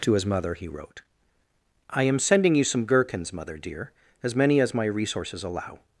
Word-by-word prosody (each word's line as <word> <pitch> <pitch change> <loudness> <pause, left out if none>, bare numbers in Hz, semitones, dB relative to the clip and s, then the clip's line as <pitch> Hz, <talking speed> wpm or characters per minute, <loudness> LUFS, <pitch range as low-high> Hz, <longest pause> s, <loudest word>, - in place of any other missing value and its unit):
To 115 - +2
his 100 -2 +1
mother 95 -4 -2
he 90 - -12
wrote: 75 -1 -15 0.9
"I 135 - +1
am 135 +1 +2
sending 185 +3 +4
you 145 - +4
some 120 -4 -1
gherkins, 125 -10 +1
mother 75 - -11
dear, - - -11 0.3
as 125 -1 -4
many 140 +2 +4
as 125 -3 +1
my 115 -3 -1
resources 105 0 -4
allow. - - -9
120 Hz, 190 wpm, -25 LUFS, 95-135 Hz, 0.9 s, sending